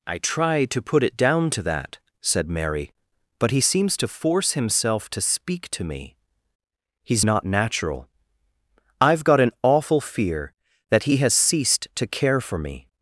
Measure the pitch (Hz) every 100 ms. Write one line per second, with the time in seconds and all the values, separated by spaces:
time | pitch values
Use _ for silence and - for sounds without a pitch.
0 | - 87 - - 165 156 131 127 - 151
1 | 123 - 123 165 165 - 82 76 - -
2 | _ _ - 92 80 82 80 76 73 _
3 | _ _ _ _ 113 135 - 185 196 -
4 | 120 - 160 180 185 156 113 - 117 110
5 | - - - - - 180 - - 85 69
6 | 69 _ _ _ _ _ _ _ _ _
7 | - 117 107 107 95 101 113 - 82 67
8 | 65 _ _ _ _ _ _ _ _ _
9 | 139 160 156 139 123 _ 123 147 - 151
10 | - - 98 78 73 _ _ _ _ 110
11 | - 139 131 - - 165 123 - - -
12 | 120 - 139 135 - 87 73 69 _ _